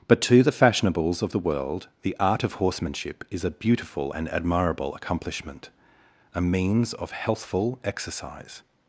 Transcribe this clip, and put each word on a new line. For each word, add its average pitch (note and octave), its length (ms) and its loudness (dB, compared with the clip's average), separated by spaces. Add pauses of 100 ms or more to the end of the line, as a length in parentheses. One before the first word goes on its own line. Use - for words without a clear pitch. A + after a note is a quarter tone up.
But A#2 140 6
to B2 220 8
the C3 80 4
fashionables F2+ 680 4
of G2 120 -4
the G#2+ 80 -2
world D#2 500 -2 (140)
the - 160 -4
art G2+ 240 2
of G2 120 -2
horsemanship D#2+ 760 -4
is F#2 140 -6
a F2 60 0
beautiful F#2 640 0
and D#2 160 -4
admirable E2 680 0
accomplishment, - 760 -8 (640)
a F#2 60 -2
means F#2 520 2
of - 200 -10
healthful A2 720 -2
exercise. - 800 -8 (260)